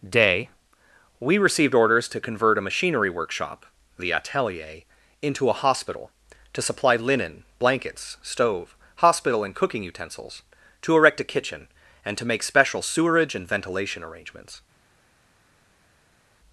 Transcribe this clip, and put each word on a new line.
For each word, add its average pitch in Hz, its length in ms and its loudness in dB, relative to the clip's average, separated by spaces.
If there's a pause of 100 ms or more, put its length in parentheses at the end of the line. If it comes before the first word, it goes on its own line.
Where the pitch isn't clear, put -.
day 104 420 2 (680)
we 151 180 0
received 156 380 2
orders 113 320 4
to - 120 -8
convert 110 380 0
a 98 100 -4
machinery 123 420 -2
workshop 82 580 -8 (320)
(the 90 120 -4
Atelier) 82 680 -4 (400)
into 139 280 -2
a 104 100 0
hospital, - 500 -2 (420)
to - 120 -6
supply - 320 2
linen, 113 480 -2 (160)
blankets, - 640 -2
stove, 104 520 -2 (220)
hospital 139 460 4
and 98 100 -6
cooking 190 300 -2
utensils, - 580 -14 (400)
to 160 160 4
erect 151 240 8
a 139 40 -4
kitchen, - 420 -6 (360)
and 104 140 -6
to 117 80 -8
make 117 160 -2
special - 400 2
sewerage 165 540 0
and 92 120 -8
ventilation 98 560 -6
arrangements. - 580 -18 (1900)